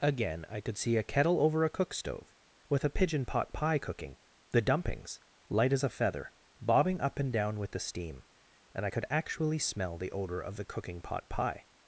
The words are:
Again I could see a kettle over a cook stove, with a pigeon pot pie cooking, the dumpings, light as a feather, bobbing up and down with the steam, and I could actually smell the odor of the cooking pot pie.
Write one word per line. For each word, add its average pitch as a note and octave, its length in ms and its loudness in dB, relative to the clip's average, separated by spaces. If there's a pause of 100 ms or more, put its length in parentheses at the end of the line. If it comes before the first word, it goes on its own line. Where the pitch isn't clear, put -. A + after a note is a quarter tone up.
Again G#2+ 480 0
I A2 120 -6
could G#2+ 160 -4
see A#2 200 2
a G#2+ 60 2
kettle E3 360 2
over D#3 240 4
a D#3+ 60 2
cook - 240 -2
stove, - 420 -8 (320)
with C#3 160 2
a D3 60 2
pigeon D#3+ 340 2
pot - 300 -2
pie D#3 240 0
cooking, C#2+ 400 -6 (340)
the A#2+ 100 6
dumpings, B2 580 -2 (280)
light A#2 240 4
as C3+ 120 2
a C3 60 2
feather, D2+ 440 0 (260)
bobbing C#3+ 400 4
up - 200 -2
and C#3 120 0
down G#2+ 280 0
with G2+ 120 -4
the - 80 -4
steam, D#2+ 440 -6 (500)
and G2+ 120 -4
I G2+ 40 0
could G#2+ 220 -2
actually D#3 500 -2
smell F2+ 380 -2
the F#2 140 -4
odor F2+ 280 -4
of G2 180 -6
the G2+ 80 -6
cooking F2 360 -8
pot - 280 -6
pie. A#2+ 360 -2 (240)